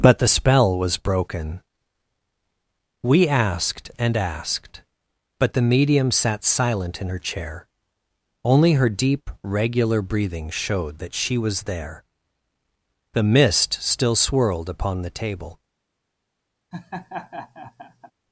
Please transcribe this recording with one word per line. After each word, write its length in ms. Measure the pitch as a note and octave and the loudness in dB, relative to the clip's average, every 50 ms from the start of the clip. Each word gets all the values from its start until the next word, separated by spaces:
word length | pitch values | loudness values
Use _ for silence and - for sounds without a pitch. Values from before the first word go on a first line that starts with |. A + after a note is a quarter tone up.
But 160 | - B2+ A#2+ | 8 8 6
the 100 | - C3 | 6 2
spell 520 | A2+ - - - C3 C3 C3+ A#2+ G2 F#2 | 0 0 2 2 4 4 6 4 4 2
was 180 | F2+ F#2 F2+ - | 0 -2 -2 -4
broken. 640 | - _ G2 F#2+ F#2 F2 - - F2+ D#2+ D#2 E2+ F2+ _ _ _ _ _ _ _ _ _ _ _ _ _ _ _ _ _ _ _ _ _ _ _ _ _ _ _ _ - | -4 _ -2 -2 -2 -2 -4 -6 -8 -6 -6 -8 -10 _ _ _ _ _ _ _ _ _ _ _ _ _ _ _ _ _ _ _ _ _ _ _ _ _ _ _ _ 2
We 240 | A#2+ C#3 F3+ F3+ | 4 4 4 4
asked 640 | D3 C#3+ B2+ A2+ G2+ F2 F2 - - - - - - - - | 4 4 2 2 0 0 -2 -4 -6 -6 -10 -16 -20 -6 -2
and 160 | A#2+ A#2+ A2+ | -2 0 0
asked, 680 | A2 F#2+ F2 D2+ D2+ - - - - - - - - _ _ _ _ _ _ _ _ _ _ _ _ | 0 -2 -2 -6 -8 -8 -8 -8 -8 -8 -14 -20 -20 _ _ _ _ _ _ _ _ _ _ _ _
but 160 | C3 A#2+ - | -2 0 2
the 60 | C3 | 2
medium 480 | A#2+ A#2+ B2 C3 C#3+ C#3+ D3 C#3 C3 B2+ | 4 4 4 4 4 4 4 2 2 2
sat 340 | A2+ - - A#2 G#2+ G#2 - | 0 0 0 0 -2 0 -2
silent 560 | - - - B2 A#2+ A#2 G2 F2+ F2 F2 - | -2 0 0 0 0 0 -2 -4 -6 -6 -6
in 80 | F#2 | -6
her 120 | F2+ F#2 F2+ | -6 -6 -6
chair. 480 | - - - G2 E2 D#2+ D#2 D#2 - _ _ _ _ _ _ _ _ _ _ _ _ _ _ _ - | -8 -8 -8 -8 -8 -8 -12 -14 -16 _ _ _ _ _ _ _ _ _ _ _ _ _ _ _ 2
Only 280 | A#2+ C3 C#3+ D#3+ E3+ | 4 6 6 6 6
her 180 | D#3+ C3+ C3 A#2 | 4 4 2 2
deep, 400 | G#2 - B2+ C3+ C#3 C#3 _ - - - | 0 0 0 0 0 0 _ -14 -14 -10
regular 600 | - G2+ G2 G2+ A2 A#2+ A#2+ A#2+ A#2 A2 A2+ A2 | -6 -4 -2 0 0 0 0 0 0 2 0 -2
breathing 480 | G2 F#2 A2 G#2+ G#2 F#2+ E2+ E2 D#2 D#2 | -2 -2 -2 -2 -2 -2 -4 -8 -8 -8
showed 480 | - - - - G#2+ F#2+ E2 D2 D2+ D#2+ | -8 -8 -4 -4 -2 -2 -4 -6 -8 -10
that 160 | F2 - - | -12 -10 -8
she 240 | - - - B2+ A#2+ | -8 -4 -2 -2 -2
was 240 | A2 A2 G2+ G2 | -2 -2 -4 -4
there. 420 | - - F#2 E2+ D2+ D#2+ D#2+ - _ _ _ _ _ _ _ _ _ _ _ _ _ _ _ _ _ _ _ _ _ _ _ | -6 -6 -8 -8 -8 -12 -14 -18 _ _ _ _ _ _ _ _ _ _ _ _ _ _ _ _ _ _ _ _ _ _ _
The 80 | A#2 | 0
mist 560 | G#2 G#2 A2 C#3 D3 G#2+ - - - - - - | 2 4 6 6 4 4 4 0 -2 -2 -4 -8
still 340 | - - - - B2+ A#2+ A2+ | -6 -6 -2 -2 0 0 0
swirled 540 | - - - C#3 C3+ B2 G#2+ F2+ E2 E2 F2+ | 0 -2 0 0 0 0 0 0 -4 -6 -8
upon 320 | E2+ - - G2 F#2 F#2 | -6 -4 -4 -4 -2 -4
the 80 | F2 E2+ | -6 -8
table. 500 | _ - A2+ A2 G2+ F2+ E2+ D#2+ E2 _ _ _ _ _ _ _ _ _ _ _ _ _ _ _ _ _ _ _ _ _ _ _ - E3 - _ F#3+ F3 - _ F#3+ F3 - - - - - _ _ - F#3+ - _ _ - - _ _ - - _ _ _ _ | _ -8 -8 -6 -6 -8 -12 -16 -16 _ _ _ _ _ _ _ _ _ _ _ _ _ _ _ _ _ _ _ _ _ _ _ -16 -16 -14 _ -14 -16 -14 _ -14 -14 -12 -12 -16 -16 -16 _ _ -20 -20 -20 _ _ -20 -20 _ _ -20 -20 _ _ _ _